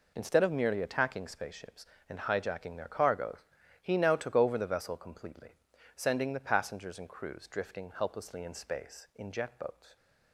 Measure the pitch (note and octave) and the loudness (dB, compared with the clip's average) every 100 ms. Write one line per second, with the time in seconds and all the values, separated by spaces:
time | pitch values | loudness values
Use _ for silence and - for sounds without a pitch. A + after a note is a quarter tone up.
0 | _ - - D#3 F#3 D3 A#2 G2+ F2 - | _ -10 4 6 6 4 2 2 0 2
1 | C3 G2 F2+ - C#2+ - - - - _ | 2 0 -10 -10 -10 -10 -16 -20 -20 _
2 | _ F#2+ - G2+ G2+ E2+ F2+ E2+ D#2+ - | _ -8 0 2 2 -4 -8 -10 -10 2
3 | D3 G2+ A#1 - _ _ _ _ - F#3 | 4 4 -2 -6 _ _ _ _ 0 4
4 | E3 D#3 - A#2+ A#2+ A#2+ G2 F2+ - E2+ | 4 4 4 6 6 4 0 -2 -2 -8
5 | F2+ E2 E2+ - - _ _ _ - - | -10 -12 -12 -12 -20 _ _ _ -20 -2
6 | C3 B2+ C3+ C3+ - G#2 - G2+ F#2+ F2 | 0 2 0 -2 2 2 2 -8 -8 -10
7 | F2 - E2+ - - G2 F2+ G2 F2+ - | -12 -8 -8 -8 -6 -6 -6 -10 -12 -4
8 | G2+ - - F2+ F2 - - D2+ - - | -4 -4 -10 -10 -8 -10 -6 -8 -8 -18
9 | - - G#2 G2+ A#2+ _ - _ - _ | -20 -12 -8 -6 -6 _ -10 _ -20 _
10 | _ _ _ | _ _ _